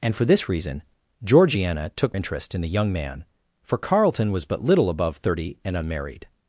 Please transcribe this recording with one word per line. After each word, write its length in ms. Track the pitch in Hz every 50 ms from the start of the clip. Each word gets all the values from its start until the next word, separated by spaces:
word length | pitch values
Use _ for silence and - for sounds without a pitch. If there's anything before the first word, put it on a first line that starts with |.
And 140 | - 117 107
for 100 | - 120
this 240 | 120 190 - - -
reason 340 | 92 82 95 78 67 71 - _ _ _ _ _ _ _ 113
Georgiana 680 | 95 123 160 185 160 - 101 92 87 82 76 76 76 _
took 180 | - - -
interest 420 | - 98 85 - 80 71 - - -
in 80 | 92
the 120 | 82 80 85
young 160 | 104 107 104
man, 340 | 92 85 73 67 67 69 - _ _ _ _ _ _ _
for 140 | _ - 123
Carlton 560 | - - - 185 214 220 175 - - 110 104
was 140 | 98 92 85
but 180 | - 98 - 104
little 240 | 139 190 180 117 90
above 300 | 80 78 87 82 78 -
thirty 400 | - 101 85 80 82 90 - _
and 140 | _ 98 87
unmarried. 500 | 87 80 80 82 73 71 71 - - - _ _ _ _